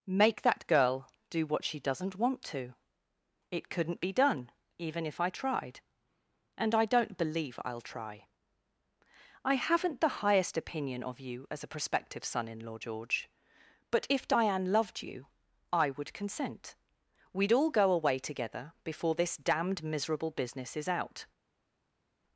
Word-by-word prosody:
"Make 205 +3 +5
that 245 - +3
girl 130 -1 +4 0.2
do 165 -1 0
what 150 - -1
she 150 - -2
doesn't 180 +8 -2
want 245 +6 +1
to? 130 -4 -6 0.8
It - - -4
couldn't 170 0 -2
be 185 - 0
done, 245 - +3 0.3
even 165 0 -3
if 155 - -6
I 175 +1 +3
tried. 265 +8 -3 0.8
And 225 0 +1
I 225 0 +6
don't 220 -3 +2
believe 155 -6 -1
I'll 120 -1 -5
try. 110 -2 -10 1.2
I 275 +1 +5
haven't 335 +2 +2
the 315 -4 +2
highest 200 -5 +4
opinion 140 -6 -4
of 125 0 -7
you 130 0 -9
as - - -6
a - - -10
prospective - - -2
son 120 -2 -1
in 115 0 -10
law, 115 0 -9
George. 115 +1 -2 0.6
But - - +2
if 275 -2 +1
Diane 195 -4 +3
loved 220 -3 +2
you 130 +2 -10 0.5
I 160 -5 +4
would 145 +2 -8
consent. 205 +8 -5 0.6
We'd 200 +4 +3
all 295 +6 +6
go 200 -6 +6
away 150 -7 +3
together 130 +1 -6
before 160 0 -1
this 175 0 +1
damned 165 +5 +1
miserable 155 +1 -1
business 130 -1 -5
is 150 +4 -4
out. 175 -1 -2
165 Hz, 155 wpm, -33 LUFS, 130-205 Hz, 1.2 s, I